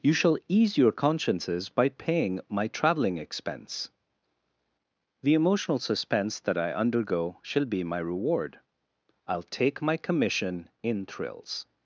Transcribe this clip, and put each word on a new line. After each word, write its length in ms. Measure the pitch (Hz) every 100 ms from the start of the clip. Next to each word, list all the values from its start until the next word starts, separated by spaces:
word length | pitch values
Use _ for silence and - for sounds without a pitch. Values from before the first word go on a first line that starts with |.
You 100 | 139
shall 240 | 160 180 156 -
ease 300 | 196 220 151
your 140 | 120
consciences 760 | - 143 160 - 95 - 87 95
by 200 | - 135
paying 500 | - - 165 104 92 -
my 180 | 101 110
traveling 500 | - 156 165 110 87
expense. 760 | 76 - - 67 - - - _ _ _ _ _ _ _ _ _ _ _ _ _
The 140 | 135
emotional 420 | 160 165 202 - 135
suspense 640 | - 107 - 107 104 -
that 180 | - 85
I 160 | 85
undergo 640 | 80 117 120 104 87 85 -
shall 220 | - 143
be 180 | 135 98
my 160 | 85 87
reward. 580 | 85 90 123 160 76 - _ _ _ _ _ _ -
I'll 160 | 90
take 380 | - - 127 -
my 160 | 151 160
commission 720 | - 170 110 - 95 90 85 _
in 240 | 113 104
thrills." 600 | 98 - 67 50 - - - _